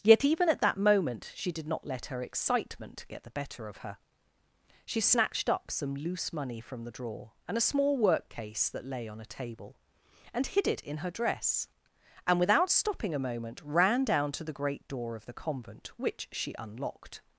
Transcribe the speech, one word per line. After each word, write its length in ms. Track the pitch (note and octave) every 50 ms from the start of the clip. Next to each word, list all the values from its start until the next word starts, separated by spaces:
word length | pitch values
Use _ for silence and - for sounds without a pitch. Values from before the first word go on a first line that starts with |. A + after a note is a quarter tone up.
| -
Yet 220 | G#3+ A3 - -
even 240 | C#4+ D#4+ - F4+
at 140 | F4 D4 -
that 160 | - G3+ -
moment, 540 | F#3+ G3+ G#3 G#3 G3+ F3+ C3 A#2+ - - - -
she 160 | - - F#3
did 160 | D#3+ D#3+ D3+
not 180 | D3+ E3 - -
let 200 | D3+ C3 A#2 -
her 160 | - C3+ B2
excitement 840 | B2+ - - - - - B3 A#3+ - - - - A2 A2+ A#2 - - -
get 140 | - - -
the 60 | -
better 380 | _ C#3+ C#3+ - - - A2
of 100 | G#2+ G2+
her. 200 | - - G#2+ G#2 _ _ _ _ _ _ _ _ _ _ _ _ _ _ _ - - _
She 160 | - - A3+
snatched 480 | G#3+ - - B3 - - - - - -
up 200 | - - _ -
some 240 | - - D3 C#3 C#3
loose 380 | C#3 D3 E3+ F3+ F3 - -
money 280 | - D#3 C#3 B2+ A#2+ A2+
from 240 | - - C3 A#2 A#2
the 80 | A#2+
drawer 400 | A#2 - B2+ A#2 G#2+ A2 A2+ A2 _ _ _
and 100 | - F#3+
a 80 | A#3 A#3
small 320 | - - C#4 C#4 C#4+ C#4+
work 320 | B3+ A3 F#3+ E3 - - _
case 400 | - - A2 G#2+ G#2+ - - -
that 180 | - B2 G2
lay 200 | C3 C3+ B2 A#2
on 120 | G#2+ G#2+ A2
a 60 | A2
table 500 | - - - C3 A#2+ A2+ - G#2 A2 - _ _ _ _ _ _ _ _ - - - -
and 120 | A#3 C#4
hid 200 | - - G4+ -
it 140 | A3 C3 -
in 160 | - - D3
her 120 | D3 D#3 F3+
dress, 580 | F3+ - A#3+ G#3 C3+ A2+ - - - - - _ _ _ _ _ _ _ _ - - - _
and 140 | - F3+ F3
without 300 | F3+ F3 G#3+ C#4 F4+ -
stopping 440 | - - - G#4+ F#4+ - - F#3 D#3
a 60 | C#3
moment 400 | C3 B2+ A#2+ A#2+ A#2 A2+ A#2 - -
ran 400 | D3 D3 E3+ F3+ G3+ A#3 C4 C4+
down 280 | A#3 F3 D3 D3 C#3+
to 120 | C#3 - E3
the 80 | D#3
great 360 | D3 - C#3+ C#3+ C#3+ - _
door 280 | - C#3 B2 A#2+ A#2 A#2
of 100 | A2 -
the 80 | - A#2
convent, 580 | - - D#3+ C#3+ C3 A2+ A2+ A2 - _ - -
which 300 | - A#3+ - - - - _
she 220 | - - - D3 -
unlocked. 640 | - A2+ G#2+ G#2 A#2+ - - - - - - - - _ _ _